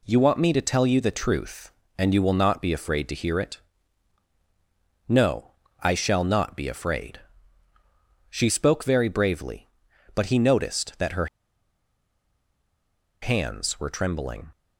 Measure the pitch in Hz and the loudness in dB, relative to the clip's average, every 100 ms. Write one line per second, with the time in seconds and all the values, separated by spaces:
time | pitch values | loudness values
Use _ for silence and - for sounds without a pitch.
0 | - 120 135 - 170 135 - 131 127 131 | 2 4 4 4 2 2 0 2 4 2
1 | 113 - - 80 - - - _ _ - | 0 -2 -2 -2 -4 -16 -20 _ _ -2
2 | 95 98 95 95 98 - 92 76 - 76 | 2 4 4 4 2 2 -2 -4 -2 -4
3 | 71 76 85 85 98 - _ _ _ _ | -2 -6 -4 -2 -4 -10 _ _ _ _
4 | _ _ _ _ _ _ _ _ _ _ | _ _ _ _ _ _ _ _ _ _
5 | - 123 101 60 - _ _ _ 90 90 | 0 4 4 0 -10 _ _ _ -2 0
6 | - 95 90 104 - - 67 - 87 73 | 0 0 2 0 -2 -6 -8 -6 -4 -4
7 | - - - - _ _ _ _ _ _ | -6 -18 -20 -20 _ _ _ _ _ _
8 | _ _ _ - 117 - 147 156 131 131 | _ _ _ -2 0 2 2 2 2 2
9 | 117 95 101 87 65 52 _ _ _ _ | 2 2 0 0 -8 -12 _ _ _ _
10 | - - 101 127 123 123 - - - - | -8 -4 0 2 4 2 0 -6 -8 -6
11 | 85 90 82 _ _ _ _ _ _ _ | -4 -2 -6 _ _ _ _ _ _ _
12 | _ _ _ _ _ _ _ _ _ _ | _ _ _ _ _ _ _ _ _ _
13 | _ _ - 117 67 52 - - 71 - | _ _ -2 -2 -2 -6 -10 -6 -8 -4
14 | 92 80 64 55 - _ _ | -4 -2 -6 -10 -14 _ _